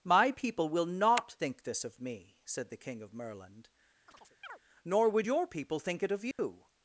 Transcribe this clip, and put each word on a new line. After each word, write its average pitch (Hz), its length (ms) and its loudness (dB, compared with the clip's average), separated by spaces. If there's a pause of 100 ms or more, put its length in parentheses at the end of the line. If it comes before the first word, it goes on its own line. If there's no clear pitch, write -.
"My 190 280 6
people 220 400 -2
will 170 160 2
not 196 480 2
think 139 300 -6
this - 200 -6
of 117 160 -12
me," 110 460 -12
said 127 240 -8
the 110 80 -12
King 120 240 -12
of 104 120 -16
Merland, 107 560 -12 (1160)
"nor 214 240 4
would 208 180 2
your 302 220 2
people 156 340 -6
think 175 220 -4
it 190 100 -2
of 202 120 -4
you. 143 420 -6 (200)